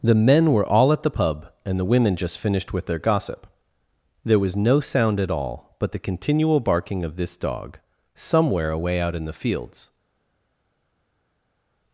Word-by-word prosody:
The 115 -1 +5
men 140 +9 +6
were 105 -6 +3
all 120 +8 +5
at 155 - 0
the 155 - +1
pub, 80 - -3 0.2
and 95 -2 -3
the 95 +3 -2
women 120 -6 +4
just 90 0 -5
finished 100 -3 -2
with 90 - -4
their 85 -1 -3
gossip; - - -2 0.8
there 110 -2 +4
was 95 -1 -1
no 115 +8 +3
sound 115 -7 0
at 95 -2 -1
all 70 -7 -6
but - - -3
the - - -7
continual 150 - +1
barking 90 -3 -1
of 80 0 -7
this 85 -1 -5
dog, - - -7 0.4
somewhere 130 - +1
away 90 +3 -2
out 85 0 -2
in 80 - -7
the 80 - -8
fields. - - -6
95 Hz, 170 wpm, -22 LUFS, 85-120 Hz, 0.8 s, men